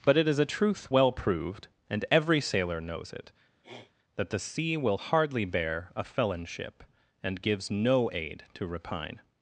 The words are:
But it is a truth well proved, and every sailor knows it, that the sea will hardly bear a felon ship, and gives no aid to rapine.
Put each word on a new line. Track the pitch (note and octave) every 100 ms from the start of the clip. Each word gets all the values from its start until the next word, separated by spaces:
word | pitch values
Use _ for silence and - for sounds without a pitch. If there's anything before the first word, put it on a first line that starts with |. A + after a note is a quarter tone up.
But | - C#3+
it | D#3
is | C#3+
a |
truth | D3 - G#3 G3 -
well | C3 C3
proved, | - - E2+ D#2+ G#2 - _ _
and | G#2+ -
every | D#3+ D#3 D#3
sailor | - G2 F2 E2
knows | E2 E2 -
it, | - - _ _ _ - - - _ _ -
that | G2
the | G2+
sea | - - E3 D#3+
will | B2+ G2
hardly | - D#3+ D#3 B2+ F#2+
bear | F2+ D#2+ D#2+ F#2 -
a |
felon | - - A2 E2+ E2+
ship, | - - _ - _ _ _
and | F#2+ F#2
gives | A2+ G#2 -
no | G#2 A#2 C3 A#2
aid | F2 D#2 D#2+ -
to | - F#2
rapine. | E2+ - F2 D2+ - _ _